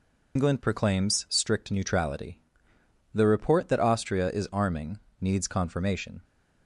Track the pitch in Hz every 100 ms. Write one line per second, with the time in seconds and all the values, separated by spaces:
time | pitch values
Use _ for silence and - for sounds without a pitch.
0 | _ _ _ 135 143 135 - 104 107 95
1 | 98 - - - - 107 - 98 95 95
2 | 78 71 65 - _ _ _ _ _ _
3 | _ 107 107 107 - 165 - 131 117 113
4 | - 95 90 - 92 98 101 78 76 101
5 | _ _ 95 95 - 101 85 87 95 90
6 | - 90 _ _ _ _